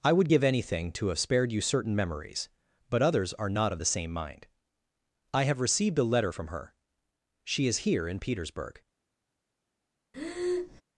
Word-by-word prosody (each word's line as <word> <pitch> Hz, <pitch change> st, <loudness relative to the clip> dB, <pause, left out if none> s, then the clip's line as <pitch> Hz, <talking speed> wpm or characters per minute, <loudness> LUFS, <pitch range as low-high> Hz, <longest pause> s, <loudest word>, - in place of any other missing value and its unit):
I 150 Hz, -, +6 dB
would 170 Hz, -2 st, +4 dB
give 150 Hz, -4 st, +6 dB
anything 95 Hz, -10 st, 0 dB
to 105 Hz, -, -3 dB
have 85 Hz, -4 st, -2 dB
spared 125 Hz, +5 st, +2 dB
you 105 Hz, -, -1 dB
certain 115 Hz, -1 st, 0 dB
memories, 85 Hz, -7 st, -3 dB, 0.4 s
but -, -, +2 dB
others 95 Hz, -2 st, +2 dB
are 105 Hz, -2 st, -4 dB
not 105 Hz, 0 st, +1 dB
of 85 Hz, -, -8 dB
the 85 Hz, -, -7 dB
same 85 Hz, -1 st, +1 dB
mind. 80 Hz, -3 st, -8 dB, 0.9 s
I 135 Hz, +1 st, +3 dB
have 145 Hz, -2 st, +1 dB
received 170 Hz, -, +2 dB
a 140 Hz, -, +5 dB
letter 120 Hz, 0 st, +2 dB
from -, -, -8 dB
her. -, -, -10 dB, 0.7 s
She 135 Hz, -3 st, +1 dB
is 110 Hz, -7 st, +2 dB
here 80 Hz, -, 0 dB
in 95 Hz, +3 st, -5 dB
Petersburg." 85 Hz, -10 st, -7 dB
110 Hz, 165 wpm, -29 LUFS, 85-130 Hz, 0.9 s, I